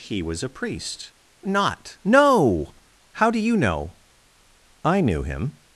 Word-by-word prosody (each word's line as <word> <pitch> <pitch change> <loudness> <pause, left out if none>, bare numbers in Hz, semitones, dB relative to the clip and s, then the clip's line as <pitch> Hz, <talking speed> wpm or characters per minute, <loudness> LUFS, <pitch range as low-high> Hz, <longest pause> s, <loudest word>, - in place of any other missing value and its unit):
"He 100 -6 -6
was 80 +1 -6
a - - -6
priest." - - -8 0.3
"Not!" 200 0 -2
"No." 270 +5 +5 0.4
"How 220 0 +3
do 235 - -1
you 230 +2 +1
know?" 80 - -1 0.9
"I - - +3
knew 70 - 0
him." 70 0 -7
195 Hz, 135 wpm, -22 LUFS, -, 0.9 s, No